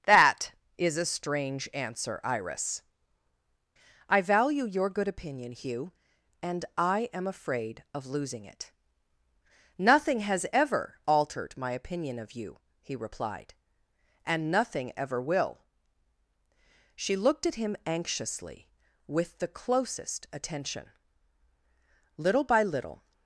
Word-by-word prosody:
"That - - +9 0.2
is 170 -3 +2
a 170 - +1
strange 140 -4 -2
answer, 125 -5 -4
Iris." - - -2 1.3
"I 200 +2 +7
value 245 +8 +4
your 195 -2 0
good 200 0 -1
opinion, 135 -10 -7
Hugh, 125 +6 -7 0.5
and 175 -1 -4
I 185 +5 +3
am 185 +1 -4
afraid 115 -12 -5
of 145 -2 -8
losing 130 -5 -5
it." - - -12 1.1
"Nothing 265 - +6
has 195 -3 0
ever 275 +5 +2
altered 150 0 +2
my 130 -2 -4
opinion 145 -1 -6
of 110 -2 -11
you," 115 -4 -11 0.2
he 135 - -9
replied, 110 -4 -7 0.7
"and 160 -1 0
nothing 200 - +1
ever 130 -3 -2
will." 175 +9 +1 1.4
She 195 - 0
looked 275 - +3
at 320 -10 -1
him 210 -3 -2
anxiously, 165 +1 -4 0.3
with 170 +3 -2
the 175 - -3
closest 250 +7 -2
attention. 145 -1 -7 1.3
Little 190 - +3
by 235 -6 +6
little 145 - -5
170 Hz, 115 wpm, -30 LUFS, 135-200 Hz, 1.4 s, That